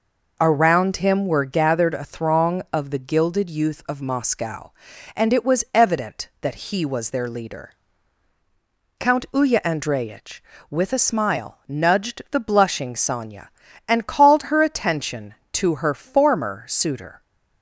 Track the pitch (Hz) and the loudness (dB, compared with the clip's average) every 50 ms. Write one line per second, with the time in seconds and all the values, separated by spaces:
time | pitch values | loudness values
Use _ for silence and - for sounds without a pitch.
0 | _ _ _ _ _ _ _ _ 160 165 151 139 160 160 170 180 185 190 185 - | _ _ _ _ _ _ _ _ 2 2 4 4 4 4 4 4 2 0 -2 0
1 | 175 196 190 196 202 190 160 143 139 135 - 165 156 156 165 160 175 165 160 135 | 0 2 2 2 0 0 0 0 0 0 0 2 2 2 4 4 2 0 0 -4
2 | 143 - - - 165 160 156 160 165 170 180 185 - _ - 156 143 139 139 139 | -10 -12 -8 -4 0 2 2 2 2 0 -2 -4 -6 _ -6 -6 -4 -4 -8 -8
3 | 127 131 151 156 160 170 170 202 202 175 156 151 151 156 151 - - - 147 139 | -6 -2 0 0 0 0 0 -4 -4 -4 -2 -2 -2 -2 -4 -6 -10 -10 -8 -6
4 | 143 131 131 123 113 - - - 117 110 101 92 - - _ _ - - - - | -4 -4 -4 -4 -4 -6 -6 -6 -6 -8 -8 -12 -14 -20 _ _ -20 -20 -20 -20
5 | - - - - 220 226 240 254 - 254 262 240 - _ - 226 233 196 175 143 | -20 -16 -4 -2 2 2 2 2 2 2 0 0 0 _ 4 4 4 4 2 -4
6 | 117 107 - - - _ _ _ - 139 - - - - 208 190 165 139 135 120 | -4 -12 -12 -14 -16 _ _ _ -6 -6 -6 -6 -10 -6 -4 -4 -2 -2 -4 -4
7 | 113 - - 127 123 120 117 120 117 107 - - - - _ _ _ _ _ _ | -6 -4 -4 -4 -4 -4 -8 -10 -10 -12 -14 -16 -16 -20 _ _ _ _ _ _
8 | _ _ _ _ _ _ _ _ _ _ _ _ _ _ _ _ _ _ _ _ | _ _ _ _ _ _ _ _ _ _ _ _ _ _ _ _ _ _ _ _
9 | - 247 247 254 - - - 277 285 269 240 214 - 170 160 151 - 151 143 135 | 0 0 0 0 -2 -2 0 2 2 4 2 2 2 0 -2 -2 -2 -2 -2 -2
10 | 120 107 104 - _ - - - _ _ - - - _ 143 160 185 - 262 247 | -2 -6 -10 -16 _ -18 -18 -18 _ _ -20 -20 -16 _ -2 -2 -2 0 0 -2
11 | - - 233 220 214 208 165 123 107 - - _ _ - 139 147 160 170 185 202 | -2 -2 -2 -2 0 0 -2 -4 -6 -10 -16 _ _ -8 -4 0 2 4 2 2
12 | 196 240 - - - _ - 277 220 - 208 202 196 180 - - 143 123 120 - | 0 -6 -12 -12 -12 _ -4 -4 -2 2 4 4 4 4 2 -6 -6 -6 -4 -4
13 | - - 131 120 113 110 104 98 - - _ _ _ - - - _ - 233 233 | -2 -2 -2 -4 -6 -12 -14 -18 -20 -20 _ _ _ -20 -20 -18 _ 0 0 0
14 | 220 - - - 285 285 294 302 - - 294 311 311 302 _ - - - 160 147 | 0 -4 4 6 8 8 8 6 2 0 2 2 2 2 _ -4 -2 -2 -2 -2
15 | - - - 113 104 104 - _ _ _ - - - 175 160 127 - 151 139 - | -6 -8 -10 -10 -12 -14 -20 _ _ _ -6 0 0 0 0 0 -2 -2 -2 -2
16 | - - - 277 285 302 254 170 123 101 95 95 - - - - - 160 135 117 | -10 0 2 4 4 4 2 2 -2 -6 -6 -8 -10 -6 -4 -2 -2 -2 -4 -6
17 | 92 - - - _ _ _ _ _ _ _ _ | -10 -16 -18 -20 _ _ _ _ _ _ _ _